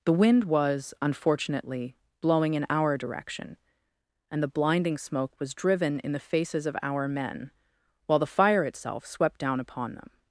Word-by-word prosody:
The 165 - +4
wind 230 +6 +6
was, 145 -4 +1
unfortunately, 140 -3 -1 0.3
blowing 160 -1 +3
in 145 -1 -1
our 150 -1 +2
direction, 125 -2 -9 0.7
and 150 0 -2
the 145 - +1
blinding 155 +3 +1
smoke 130 -2 -5
was 140 -2 -5
driven 175 -5 +1
in 145 - -5
the 145 - -2
faces 160 +1 -2
of 150 - -3
our 140 0 -2
men, 140 -1 -5 0.6
while 155 -1 +5
the 155 - +1
fire 195 +5 +5
itself - - -7
swept 160 -3 -1
down 135 -2 -1
upon 130 - -7
them. - - -17
150 Hz, 165 wpm, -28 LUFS, 140-160 Hz, 0.7 s, wind